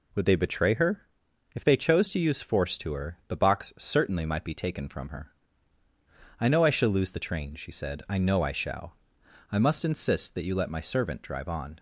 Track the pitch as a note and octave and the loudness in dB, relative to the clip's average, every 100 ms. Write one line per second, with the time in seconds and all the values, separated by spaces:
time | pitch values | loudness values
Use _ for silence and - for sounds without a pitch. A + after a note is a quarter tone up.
0 | _ - F#2+ F#2 E2 - F2 A2 E3+ G3+ | _ 0 4 4 2 2 2 4 0 -2
1 | _ _ _ _ _ - - D#3+ - E3 | _ _ _ _ _ 0 2 4 4 4
2 | G#3 F#3+ D#3+ C#3 - G#2 F2+ - D#2+ C#2+ | 2 0 0 -2 0 0 2 -2 -4 -6
3 | D2+ - _ D#2+ F#2+ G2+ - - - C#3+ | -6 -10 _ 2 4 4 -2 -6 0 0
4 | D3+ F2+ D#2+ D#2 - - F#2 F2 C#2 - | 0 -2 -2 -2 -4 -6 -4 -4 -8 -8
5 | - - D#2 _ _ _ _ _ _ _ | -10 -10 -14 _ _ _ _ _ _ _
6 | _ _ - - A#2 D#3 D#3+ - A#2 F#2+ | _ _ -20 -2 2 4 4 4 2 2
7 | F#2 - - E2+ C#2+ D2+ - - C#2 D2 | 0 -4 -6 -6 -6 -10 -10 -8 -6 -8
8 | - G2 F#2 G2 D2 - - - - _ | -4 0 2 2 2 -2 -6 -8 -12 _
9 | _ _ _ - _ G#2 B2+ D3+ E3 D#3 | _ _ _ -20 _ 2 2 2 -2 0
10 | - F2+ - - F2 F#2+ F2+ D#2+ - C3 | 0 0 -2 -6 -4 -2 -2 -4 -2 -2
11 | G#2+ C#2 - C2+ C#2 E2 C#2 D#2+ | -4 -6 -8 -8 -6 -6 -8 -12